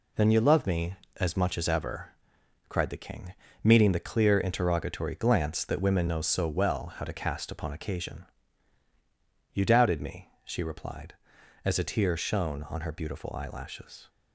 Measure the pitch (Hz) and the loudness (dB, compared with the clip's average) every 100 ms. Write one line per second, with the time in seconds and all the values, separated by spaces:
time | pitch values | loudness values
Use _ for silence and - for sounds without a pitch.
0 | _ - 107 110 120 156 98 85 85 95 | _ 2 4 6 6 4 4 0 -2 -6
1 | _ - 90 - 90 - - 80 64 53 | _ -2 -2 2 0 0 0 0 -2 -8
2 | - _ _ _ _ _ _ - 76 - | -12 _ _ _ _ _ _ -2 -2 -4
3 | - - 90 - - - 110 113 104 87 | -10 -10 -10 -14 -20 0 6 8 8 4
4 | - 113 107 101 95 - 90 85 87 - | -2 2 4 4 2 0 0 0 -2 -6
5 | 80 76 117 107 78 - - 87 95 95 | -6 -2 2 2 0 -4 -4 0 2 2
6 | 85 80 - - 82 80 98 69 76 - | 2 0 -2 -2 -2 0 0 -2 -6 -8
7 | - - 85 71 - - 76 73 - 90 | -10 -6 -6 -6 -10 -8 -8 -6 -6 -6
8 | - 82 90 _ _ _ _ _ _ _ | -6 -12 -18 _ _ _ _ _ _ _
9 | _ _ _ _ _ - 98 117 117 80 | _ _ _ _ _ -2 2 4 4 2
10 | 73 87 - _ - - 80 78 - - | -4 -10 -20 _ -10 -6 -6 -6 -10 -10
11 | - - _ _ - _ 98 92 85 - | -14 -20 _ _ -20 _ -2 -2 0 0
12 | 95 82 - 104 85 71 76 80 78 76 | 0 0 -2 0 0 -4 -6 -6 -6 -6
13 | 78 71 - 67 69 - - - - - | -6 -6 -8 -8 -8 -10 -12 -14 -16 -20
14 | - _ _ | -20 _ _